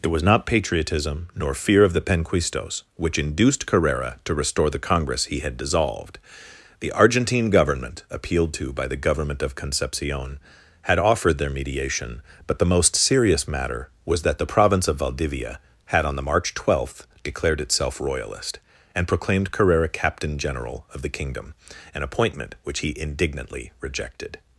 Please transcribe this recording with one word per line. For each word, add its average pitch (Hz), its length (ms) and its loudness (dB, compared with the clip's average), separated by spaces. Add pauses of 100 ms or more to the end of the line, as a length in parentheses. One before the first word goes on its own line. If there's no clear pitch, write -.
It - 60 0
was 80 140 0
not 104 240 4
patriotism 80 880 0
nor 71 180 -2
fear 101 300 6
of 92 100 6
the 85 80 2
Penquistos, - 800 -2 (140)
which 82 240 -2
induced 78 480 2
Carrera 65 580 2
to - 80 -2
restore 73 380 0
the - 80 -6
Congress 71 460 0
he - 160 -6
had 67 160 -8
dissolved; 69 600 -2 (640)
the - 140 -4
Argentine 120 580 4
Government, 69 580 2
appealed 85 460 -2
to 67 180 -6
by 65 140 -6
the 65 100 -6
Government 73 460 -2
of 69 140 -6
Concepcion, 71 840 -6 (440)
had 90 160 2
offered 101 380 4
their 71 160 -2
mediation, 67 680 -6 (240)
but - 120 -2
the 87 140 2
most 87 240 4
serious 113 500 4
matter 65 440 -6 (160)
was 80 160 0
that 80 160 0
the 85 120 -4
province 98 380 4
of 71 120 -2
Valdivia 67 600 -4 (280)
had 80 180 2
on 71 100 -2
the 65 80 -4
March 78 300 0
twelfth - 520 -2 (160)
declared 76 380 -2
itself 65 400 -2
Royalist, 62 580 -6 (380)
and 87 100 0
proclaimed 95 460 0
Carrera 82 380 4
Captain 76 480 -2
General 65 560 -6
of 67 80 -10
the 71 80 -4
kingdom, 67 420 -8 (420)
an 71 80 -6
appointment 71 640 -2
which - 160 -6
he 76 180 -4
indignantly 71 720 -6 (100)
rejected. - 560 -10 (200)